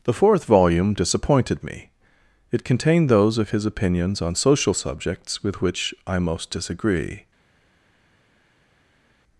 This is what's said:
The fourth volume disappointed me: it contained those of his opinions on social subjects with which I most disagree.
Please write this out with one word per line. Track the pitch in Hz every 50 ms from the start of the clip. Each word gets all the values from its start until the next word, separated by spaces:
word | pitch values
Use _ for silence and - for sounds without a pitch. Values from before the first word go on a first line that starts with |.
| _
The | - 117
fourth | - 190 208 220 170 -
volume | - 110 95 90 87 85 85 92 104 101
disappointed | - 90 - - 98 - - 147 131 120 - 92 - -
me: | - - - - _ _ _ _ _ _ _ _ _ _ _ _ _
it | - 110 -
contained | - 135 120 - 151 165 170 160 131
those | 120 101 101 110 113
of | 117 107 -
his | - 107 104
opinions | 107 104 - 107 90 90 87 87 95 101 -
on | 87 85 87
social | - - 131 147 139 - 110 87
subjects | - - - 67 - - 85 - - _ - - - -
with | 101 95 -
which | 92 90 90 - - - - _ _
I | - 92 90
most | 90 82 82 85 - _
disagree. | - - - - 90 - - 107 95 80 58 50 - 101 _ _ _ _ _ _ _ _ _ _ _ _ _ _ _ _ _ _ _ _ _ _ _ _ _ _ _ _ _ _ _ _ _ _ _ _ _ _ _ _ _ _ _